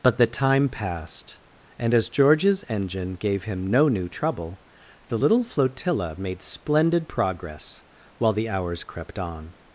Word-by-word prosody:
But 125 -2 +5
the 120 -2 +6
time 135 +4 +3
passed, 90 - -7 0.4
and 115 0 -1
as 115 -2 +4
George's 155 +8 +4
engine 95 -4 -3
gave 100 0 -2
him 95 -4 -4
no 130 +10 +5
new 95 -9 0
trouble, 85 +2 -4 0.5
the 115 - -1
little 225 - +4
flotilla 130 - -1
made 95 -1 -5
splendid 160 +2 +1
progress 90 -8 -4 0.4
while 110 -2 +3
the 110 +2 -2
hours 90 -4 -3
crept - - -10
on. 85 -1 -7
110 Hz, 150 wpm, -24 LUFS, 90-135 Hz, 0.5 s, the